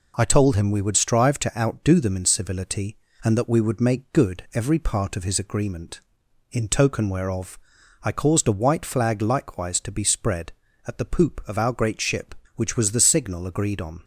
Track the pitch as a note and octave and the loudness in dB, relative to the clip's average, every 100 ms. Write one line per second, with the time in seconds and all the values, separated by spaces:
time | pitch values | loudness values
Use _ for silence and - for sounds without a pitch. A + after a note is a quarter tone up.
0 | _ - A#2 D3 C#3 G#2 G2+ G#2 G2 G2 | _ -2 6 6 6 4 0 0 0 -2
1 | - A#2 B2+ D3 - A2+ A2+ - - F3 | 0 4 4 2 -6 -2 -4 0 4 4
2 | A2+ F#2+ F2+ - F#2 F#2 F#2 - G2 - | 2 -2 0 -2 -2 -6 -6 -6 -8 -12
3 | _ _ A#2 A2 - A#2 G#2+ G#2 A#2+ B2+ | _ _ 2 2 4 2 2 2 0 0
4 | _ E3 G#2 F2+ - A#2+ A#2 D#3+ - G#2+ | _ 2 2 0 -8 -4 0 0 0 -2
5 | G2 G#2+ F#2 G2 G2 G#2 G#2 E2+ E2+ - | -4 -4 -4 -4 -2 -4 -4 -6 -12 -18
6 | _ _ _ _ _ B2 G#2+ - C#3 - | _ _ _ _ _ -6 -2 2 2 2
7 | G#2 F#2 F#2+ F#2 F#2 - _ _ _ _ | -4 -2 -4 -6 -8 -16 _ _ _ _
8 | A2 - C#3+ D#3+ - G2 B2 E3 - C3 | -6 0 2 2 2 2 0 0 -2 -2
9 | A2+ G#2+ G#2+ C3+ - - F2+ - - G2 | -2 0 -2 -2 -4 -10 -6 -6 -6 -4
10 | G2+ - A#2 F2 D#2+ - _ _ - - | -4 -2 -4 -4 -8 -18 _ _ -16 -8
11 | A2+ - E3 - - G2+ A#2 B2 A2 - | -4 2 2 0 -6 -2 -2 0 -4 -2
12 | - A2 - - _ - A#2 - G#2 A2+ | -4 -6 -8 -18 _ -6 -4 0 0 2
13 | - D#3+ A2+ F2 F#2 F2+ G#2 G2+ E2 E2 | 4 2 -2 -8 -6 -4 -4 -4 -8 -12